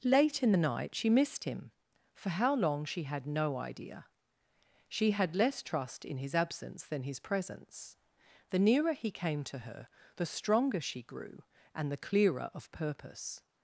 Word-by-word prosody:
Late 275 +3 +6
in 235 -5 +6
the 195 - +7
night 155 -4 0
she 225 - +1
missed 275 +6 +4
him, - - -6 0.4
for 200 - -6
how 240 +11 +3
long 150 - +1
she 170 0 -4
had 140 -1 -5
no 150 -2 0
idea. 125 - -9 0.8
She 215 0 +2
had 190 -4 +1
less 245 +6 +3
trust 135 -6 -5
in 135 - -6
his 140 +3 -6
absence 170 0 -1
than 150 -3 -4
his 135 0 -6
presence. 195 0 -6 0.5
The 185 - +2
nearer 270 +11 +6
he 235 -6 -4
came 160 -6 -3
to 135 +1 -7
her 115 0 -12 0.3
the 175 - -1
stronger 220 - +2
she 125 -4 -5
grew - - -12 0.3
and 145 -2 -2
the 140 - -7
clearer 200 -2 +3
of - - -13
purpose. 150 -4 -7
175 Hz, 170 wpm, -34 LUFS, 145-220 Hz, 0.8 s, the